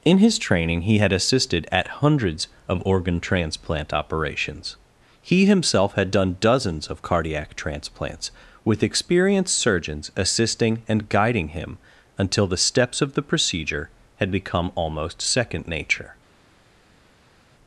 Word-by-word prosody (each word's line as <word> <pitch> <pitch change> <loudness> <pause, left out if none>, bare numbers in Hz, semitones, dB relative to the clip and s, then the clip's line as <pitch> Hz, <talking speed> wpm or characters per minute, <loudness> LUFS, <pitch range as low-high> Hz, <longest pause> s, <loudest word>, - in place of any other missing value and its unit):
In 170 +5 +7
his 225 +2 +6
training 85 - 0
he 110 +4 +3
had 100 -2 +3
assisted 95 -2 +2
at - - -1
hundreds 120 - +1 0.2
of 95 - -2
organ 95 -2 0
transplant 85 -3 -3
operations; 80 0 -4 0.4
he 185 +3 +4
himself 150 - +4
had 100 -2 +1
done 95 -2 +1
dozens 100 - +1
of - - -11
cardiac 80 -3 -3
transplants, 75 -1 -8 0.3
with 110 -1 0
experienced 185 - +3
surgeons 75 -4 -1
assisting 115 0 +1
and 110 -1 -1
guiding 105 -5 +2
him - - -11 0.4
until 100 +1 +1
the 95 - -2
steps 125 +8 +2
of 140 -2 -1
the 150 - -1
procedure 115 - -1 0.2
had 100 -3 -2
become 90 -2 -3
almost 80 0 -5
second - - 0
nature. - - -3
100 Hz, 130 wpm, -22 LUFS, 85-125 Hz, 0.4 s, In